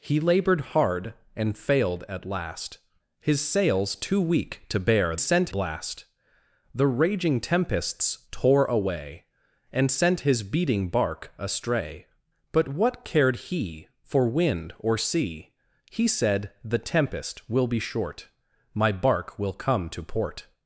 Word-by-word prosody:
He 150 +1 +1
labored 175 +1 +4
hard 105 - +1 0.2
and 110 -1 -1
failed 105 -6 +1
at 95 -2 -8
last, 90 -4 -6 0.4
His 150 -2 +1
sails 150 - +2
too 195 - 0
weak 170 -3 0
to 105 - 0
bear 95 -4 +3
sent 175 - +3
blast, 85 -6 -5 0.7
The 135 +4 +2
raging 160 - +2
tempests 170 - 0
tore 135 +2 +4
away 95 - -3 0.5
And 135 +1 +2
sent 175 +7 +3
his 130 -6 +2
beating 105 - 0
bark - - -1
astray. 100 -4 -3 0.5
But 160 -1 +3
what 215 - 0
cared 130 -6 +2
he 90 - -5 0.2
For 130 -4 +2
wind 130 - 0
or 115 +1 +1
sea! 105 - -2 0.3
He 230 - 0
said, 105 - +1
"The 115 +1 0
tempest 150 -6 -2
will 125 +2 +3
be 120 -1 -1
short, - - -5 0.5
My 110 0 +3
bark 95 +1 0
will 100 -2 -2
come 95 -6 -1
to - - -9
port." - - -5
120 Hz, 135 wpm, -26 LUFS, 100-155 Hz, 0.7 s, labored